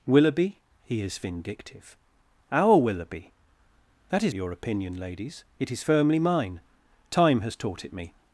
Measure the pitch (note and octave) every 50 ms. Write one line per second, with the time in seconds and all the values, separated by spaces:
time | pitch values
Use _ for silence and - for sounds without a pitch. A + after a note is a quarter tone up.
0 | _ - B2+ D3 D3+ D#3+ D3 E3 F3 G3 - _ _ _ _ _ _ - B2 A2
1 | G2+ F#2+ - - - F#2+ F2 F2 E2+ - - - - - - - - - - _
2 | _ _ _ _ _ _ _ _ _ _ C3+ D3 F#3+ A3 A3 E3+ B2 A2+ G2+ F2
3 | E2 - - E2 - - _ _ _ _ _ _ _ _ _ _ _ _ _ _
4 | _ _ - G3 A3+ F#3 A2+ F#2+ F#2 F2+ F2 - - A#2+ A2 G2+ F#2+ F2+ F2+ F2+
5 | F#2 F#2 F2+ F2 G#2 C#3+ - - _ _ _ _ C3+ - B2 A2+ - - D#3 D3+
6 | D3 D3+ D#3 D#3+ E3 F3 F3 D#3+ A#2+ F#2 F2+ F2 _ _ _ _ _ _ _ _
7 | _ _ - E3+ F3 D#3 C3+ A2+ G2 A2+ - _ - G#2+ F2+ - - - - F#2
8 | E2+ E2+ _ _ _ _